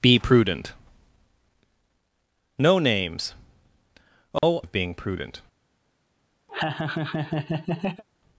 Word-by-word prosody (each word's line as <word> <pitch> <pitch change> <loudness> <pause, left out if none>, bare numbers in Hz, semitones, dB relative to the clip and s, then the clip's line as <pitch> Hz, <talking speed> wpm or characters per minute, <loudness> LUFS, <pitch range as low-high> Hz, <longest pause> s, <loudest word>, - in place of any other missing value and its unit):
Be 125 -1 +10
prudent. 115 -8 +3 1.8
No 175 +7 +6
names!' 100 - 0 1.0
Oh, 165 +4 +3
of - - -18
being 90 -4 -2
prudent. 95 +1 -8
120 Hz, 55 wpm, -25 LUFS, 95-140 Hz, 1.8 s, Be